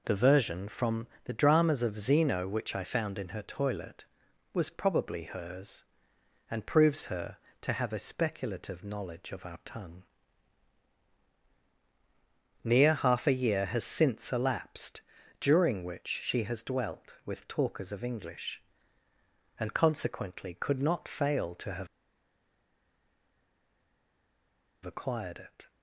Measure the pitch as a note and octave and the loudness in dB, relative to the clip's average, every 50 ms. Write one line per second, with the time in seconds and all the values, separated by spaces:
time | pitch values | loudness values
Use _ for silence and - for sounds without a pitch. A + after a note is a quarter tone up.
0 | _ - G#2+ F#2+ A#2 C3 D3 C#3+ A2+ - E2+ F2+ G2 G#2 - - B2 A2+ A2+ A2+ | _ 0 2 4 6 6 6 6 4 2 -4 -6 -6 -8 -4 -2 -2 0 0 -2
1 | A#2 - - - _ - A#2 - D3 C#3+ D3+ E3 E3+ E3 D3+ A#2 A#2+ A2 G#2 G#2+ | -6 -10 -16 -14 _ -8 -2 4 4 6 6 6 6 4 2 2 0 -2 0 -2
2 | G2 A#2 C#3+ D#3+ E3 C#3 G2 F2+ F#2 F#2+ G2+ A2 - - - G2+ F2+ - - A#2 | 2 4 4 4 4 2 0 0 -2 -2 -2 -4 -4 -4 -6 -6 -6 -2 -2 -2
3 | A2 G#2 G2 G2+ F#2+ F2+ G2+ G#2+ G#2 - - - C#3 C3+ G#2+ E2+ E2+ F2+ - - | -2 -2 -4 -6 -6 -6 -6 -8 -8 -8 -4 -2 -2 0 0 -4 -6 -10 -14 -18
4 | - _ _ _ _ _ _ _ _ _ - F3+ D#3 - - - - F#3+ F3 C#3+ | -20 _ _ _ _ _ _ _ _ _ -2 -2 -2 -2 -4 -2 -2 2 2 2
5 | - - F2 E2+ E2 - - F#2 E2+ F2 F2+ F#2 G2+ - - - _ _ _ _ | 0 0 -6 -6 -6 -6 -8 -8 -8 -6 -8 -10 -10 -12 -14 -16 _ _ _ _
6 | _ _ _ _ _ _ _ _ _ _ A#2 A2+ - - - D#3 D#3 D#3 C#3 - | _ _ _ _ _ _ _ _ _ _ -6 -6 -6 2 6 6 6 6 4 0
7 | - - G2 F2 F2+ - F#2+ _ _ - _ _ - - A#2 - B2+ G#2+ A2 G#2 | -4 -4 -4 -4 -4 -6 -10 _ _ -20 _ _ -4 -4 -2 -2 -2 -2 -2 -4
8 | - - - - E3 D#3 - - - A#2 F#2+ F2 - - F#2 F2 G2 G2+ G#2 G#2 | -6 -6 -2 -2 -2 -2 0 -4 -4 -4 -4 -6 -6 -8 -10 -8 -6 -6 -4 -4
9 | G2 F2 E2 - - - - F#2 - F2+ E2+ - _ - - A2+ G2 E2 E2+ F2+ | -4 -6 -8 -10 -10 -10 -10 -10 -8 -10 -12 -10 _ -10 -10 -10 -10 -10 -12 -16
10 | - _ _ _ _ _ _ _ _ _ _ _ _ _ _ _ _ _ _ _ | -20 _ _ _ _ _ _ _ _ _ _ _ _ _ _ _ _ _ _ _
11 | _ _ _ _ _ _ _ _ _ _ _ _ _ _ _ _ _ _ _ _ | _ _ _ _ _ _ _ _ _ _ _ _ _ _ _ _ _ _ _ _
12 | _ _ _ _ _ _ _ _ _ _ _ _ - A#2 A#2 B2+ C#3 D3+ D#3+ C3+ | _ _ _ _ _ _ _ _ _ _ _ _ 2 4 6 8 8 6 6 4
13 | - C3 B2 A#2+ - D3 C3 B2+ B2+ A2+ G2+ G2 G2 F#2 A2 A#2+ - - - - | 4 4 4 4 4 2 2 4 2 2 2 2 0 0 0 0 0 2 4 4
14 | D#3+ C#3 A2 - - - C3 A#2+ B2+ C3+ B2 F#2 - - _ - - - _ - | 4 4 4 -2 -4 -2 -2 0 0 0 0 -2 -6 -10 _ -8 -8 -8 _ -12
15 | _ _ - - - - _ _ - C#3 D3 F3+ F3+ D3 A2 F#2+ F2 F2+ F2 - | _ _ -20 -20 -20 -20 _ _ 4 6 6 6 6 4 2 0 -4 -6 -8 -8
16 | _ - - - - - - B2 G#2 G2+ A#2+ A2 - - B2+ C3 A2+ F2+ E2 - | _ -8 -8 -6 -4 -2 0 0 0 0 -4 -6 -4 -4 -2 -2 -2 -2 -4 -8
17 | _ - - - _ - G2+ - - - - - C#3 - - - G2 F#2+ G#2 F#2+ | _ -20 -20 -14 _ -8 -8 -8 -8 -6 0 0 0 0 0 -6 -8 -6 -6 -6
18 | A2+ B2 B2 G#2+ F#2 E2 E2+ - - - - - _ _ _ _ _ _ _ _ | -4 -4 -4 -6 -8 -10 -10 -8 -10 -10 -10 -10 _ _ _ _ _ _ _ _
19 | _ _ _ _ _ _ _ _ _ _ _ - A2+ G#2+ - - E3 D#3+ D#3 - | _ _ _ _ _ _ _ _ _ _ _ -6 -6 -4 0 2 2 4 4 2
20 | - A#2+ - - A2 F2+ - - - F#2 E2+ _ - - C#3 C3 C3+ D3+ F3 - | -2 -2 -2 -4 -8 -8 -8 -10 -10 -10 -8 _ -2 -2 0 0 2 0 0 -2
21 | - - - - C#3+ C#3+ D3 B2+ F#2 E2+ F2 - - G#2 F2 F#2 F#2+ - _ _ | -4 -12 -4 -2 0 0 2 0 -2 -2 -6 -8 -8 -6 -6 -6 -8 -10 _ _
22 | _ _ _ _ _ _ _ _ _ _ _ _ _ _ _ _ _ _ _ _ | _ _ _ _ _ _ _ _ _ _ _ _ _ _ _ _ _ _ _ _
23 | _ _ _ _ _ _ _ _ _ _ _ _ _ _ _ _ _ _ _ _ | _ _ _ _ _ _ _ _ _ _ _ _ _ _ _ _ _ _ _ _
24 | _ _ _ _ _ _ _ _ _ _ _ _ _ _ _ _ - F#2 - - | _ _ _ _ _ _ _ _ _ _ _ _ _ _ _ _ -12 -10 -10 -6
25 | - C3+ B2 A#2 G2+ F2+ E2+ - - - _ - - - _ _ | -4 -4 -2 -2 -4 -6 -8 -10 -14 -18 _ -20 -20 -20 _ _